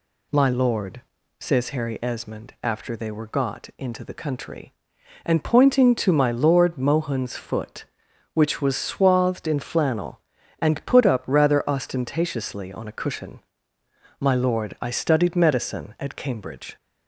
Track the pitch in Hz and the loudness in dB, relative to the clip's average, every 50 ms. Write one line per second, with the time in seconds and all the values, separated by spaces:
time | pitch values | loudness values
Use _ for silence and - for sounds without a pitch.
0 | _ _ _ _ _ _ - 143 139 131 123 123 131 123 113 107 101 95 - 120 | _ _ _ _ _ _ 0 2 2 2 2 2 2 0 0 -2 -4 -6 -10 -14
1 | _ _ _ _ _ _ _ _ - - 143 123 120 - 135 131 117 117 113 - | _ _ _ _ _ _ _ _ -2 0 0 0 0 -2 -6 -6 -4 -4 -6 -4
2 | - 123 120 110 - - 110 107 110 110 - _ - 117 110 - - - 117 110 | -4 -4 -4 -4 -8 -10 -12 -12 -14 -16 -16 _ -4 -4 -4 -4 -6 -8 -8 -6
3 | 113 110 107 104 113 - - 143 127 107 - - - - _ - 139 123 117 - | -6 -8 -6 -8 -10 -4 -4 -2 -2 -2 -6 -10 -16 -20 _ -8 -8 -8 -8 -8
4 | 123 - 117 - - 151 131 127 - - - - - - _ _ _ _ _ _ | -10 -12 -12 -8 -6 -6 -6 -6 -8 -12 -12 -14 -14 -18 _ _ _ _ _ _
5 | _ _ - - _ - 165 160 - - - 240 269 269 - - 254 247 240 - | _ _ -20 -12 _ 0 0 0 2 4 6 6 6 6 6 6 4 4 4 4
6 | - 196 165 147 131 120 117 120 139 160 175 175 175 175 165 135 131 143 147 160 | 2 2 4 4 4 2 2 2 4 4 6 6 4 2 0 0 0 2 2 2
7 | 151 147 139 131 127 120 - - - - 135 104 - - _ - - _ _ _ | 0 -2 -4 -4 -4 -6 -8 -12 -6 -4 -4 -4 -4 -6 _ -20 -20 _ _ _
8 | _ _ _ _ _ _ _ 160 151 147 - - 139 139 131 - - - - - | _ _ _ _ _ _ _ 2 2 2 0 -2 -2 -2 -2 -2 -8 -10 -2 2
9 | 190 185 185 185 185 185 180 - - 160 151 143 - - - 165 151 139 120 107 | 4 4 6 4 2 0 -2 -2 -4 -2 -2 -2 -4 -2 0 0 0 0 -2 -4
10 | 85 67 - _ _ _ _ _ _ _ _ _ - 156 156 - _ - - 247 | -6 -8 -12 _ _ _ _ _ _ _ _ _ 0 0 0 -2 _ 4 4 6
11 | 233 196 135 127 - - 135 147 147 143 147 147 - - 143 135 - - - 131 | 6 6 2 2 0 0 2 4 4 4 2 2 0 -2 -4 -4 -4 -6 -4 -4
12 | 123 - - 160 175 - - 113 - - - 101 95 92 - - 113 107 - - | -4 -4 -2 -4 -4 -2 -4 -8 -8 -8 -8 -8 -10 -8 -10 -10 -12 -12 -10 -6
13 | - 143 - - 104 90 - 127 _ _ _ _ _ _ _ _ _ _ _ _ | -6 -6 -6 -6 -12 -12 -14 -18 _ _ _ _ _ _ _ _ _ _ _ _
14 | _ _ _ _ 135 139 131 123 123 127 117 113 107 101 - _ - 123 120 - | _ _ _ _ 0 0 2 2 2 0 0 0 -2 -6 -8 _ -8 -6 -6 -6
15 | - - 160 156 175 175 - 175 175 160 135 120 - - - 90 73 - - - | 0 2 2 4 4 2 2 4 2 4 2 2 -2 -4 -8 -8 -8 -10 -12 -10
16 | - 135 - - - 139 120 110 95 82 71 64 - - - _ _ _ _ _ | -10 -10 -10 -8 -6 -6 -6 -6 -8 -10 -12 -12 -14 -16 -18 _ _ _ _ _
17 | _ | _